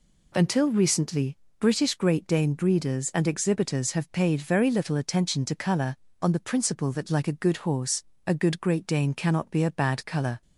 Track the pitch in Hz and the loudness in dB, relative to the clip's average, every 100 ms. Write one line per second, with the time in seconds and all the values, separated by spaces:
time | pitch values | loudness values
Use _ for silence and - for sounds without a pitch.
0 | _ _ _ 190 170 254 294 208 180 - | _ _ _ 2 2 4 2 4 2 2
1 | 151 151 135 147 - _ 214 220 285 - | 0 -2 -4 -6 -20 _ 0 2 0 2
2 | 185 160 - 160 151 147 180 180 147 131 | 2 2 0 0 2 0 2 2 0 -4
3 | 139 175 160 151 - 202 190 139 127 170 | -2 -2 -2 0 -2 0 0 -2 -2 -4
4 | 151 180 180 151 147 180 254 226 - 147 | -4 -2 0 0 0 2 2 0 0 -2
5 | - 180 180 139 131 156 - 180 131 135 | 0 0 0 -2 -4 -4 -2 0 -2 -6
6 | - - 180 170 - 254 - - 139 135 | -16 -2 0 0 0 -2 -2 -2 -2 -4
7 | - 156 147 151 180 170 175 135 127 - | -2 -2 0 0 0 0 -2 -2 -2 -6
8 | - - - 147 175 165 185 165 - 151 | -8 -10 -4 0 0 0 -2 -2 0 0
9 | 143 139 175 160 - 160 160 - 135 131 | 0 0 0 0 0 -2 0 0 -2 -2
10 | - 160 131 120 _ | -4 -4 -2 -6 _